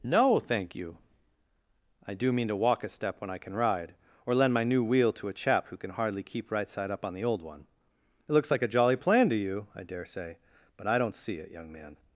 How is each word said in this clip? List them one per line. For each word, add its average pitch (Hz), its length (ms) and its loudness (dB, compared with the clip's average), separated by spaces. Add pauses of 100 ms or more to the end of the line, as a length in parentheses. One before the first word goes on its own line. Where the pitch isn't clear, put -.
"No, 214 360 4
thank 98 360 -2
you. 85 220 -8 (1080)
I 101 60 -8
do 120 180 0
mean 123 160 0
to 104 80 0
walk 110 280 2
a 101 60 -6
step - 320 -6
when 101 80 -8
I 92 80 -6
can 98 180 -12
ride; 101 380 0 (320)
or 123 80 0
lend 131 200 4
my 117 100 2
new 123 200 2
wheel 117 300 4
to - 140 -8
a 98 60 -4
chap 120 340 0
who 95 100 -12
can 101 140 -10
hardly 101 320 -4
keep - 280 -6
right 104 180 -2
side 98 200 -6
up 101 160 -6
on 90 80 -6
the 92 100 -6
old 113 180 -2
one. 76 260 -16 (600)
It 156 60 0
looks 151 160 4
like 135 120 2
a 123 60 0
jolly 120 280 4
plan 208 340 4
to 120 60 2
you, 101 400 -2
I 101 80 -8
dare 87 220 -10
say, 85 320 -10 (400)
but 98 100 -6
I 113 100 2
don't 117 180 -2
see - 200 -6
it, 80 160 -12
young 82 200 -14
man." 76 260 -16 (180)